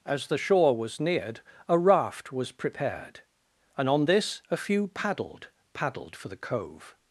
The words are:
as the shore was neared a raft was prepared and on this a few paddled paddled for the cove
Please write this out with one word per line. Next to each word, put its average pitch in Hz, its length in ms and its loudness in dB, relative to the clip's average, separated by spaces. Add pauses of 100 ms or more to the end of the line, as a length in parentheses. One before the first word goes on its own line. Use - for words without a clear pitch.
as 143 220 -4
the 156 100 -2
shore 165 380 6
was 113 240 -6
neared 147 420 -2 (260)
a 170 100 4
raft 175 540 4
was 127 200 -4
prepared 110 720 -6 (540)
and 135 120 0
on 147 160 4
this 190 440 2
a 170 80 0
few 202 320 0
paddled - 640 -6 (240)
paddled 87 420 -6
for - 140 -14
the 98 80 -12
cove 82 580 -8 (160)